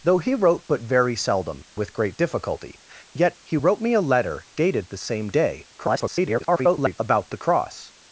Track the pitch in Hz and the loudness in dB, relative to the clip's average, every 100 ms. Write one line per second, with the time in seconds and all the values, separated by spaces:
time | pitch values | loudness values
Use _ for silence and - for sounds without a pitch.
0 | 170 185 156 262 185 175 - 131 113 127 | 4 2 2 4 4 2 0 -2 2 2
1 | 123 117 - 98 82 69 - - 104 - | 2 0 0 0 -2 -10 -12 -8 -6 -2
2 | 107 - 165 117 - 76 - - - - | -2 0 -2 0 -4 -6 -8 -18 -20 -20
3 | - 123 175 - - 156 156 208 233 226 | -16 0 0 0 -4 0 2 2 0 0
4 | 156 127 95 71 - - 170 131 90 98 | 4 2 2 -6 -8 -2 0 0 -4 -12
5 | - 110 107 143 139 73 - - 107 110 | -6 -4 0 0 0 -2 -16 -6 -2 -2
6 | 113 - 185 113 - 170 131 127 139 - | -2 -2 -2 -2 0 0 0 -2 -2 -2
7 | 113 110 - 107 - 160 - - - - | 0 0 -2 -6 0 0 -2 -10 -20 -20
8 | - | -20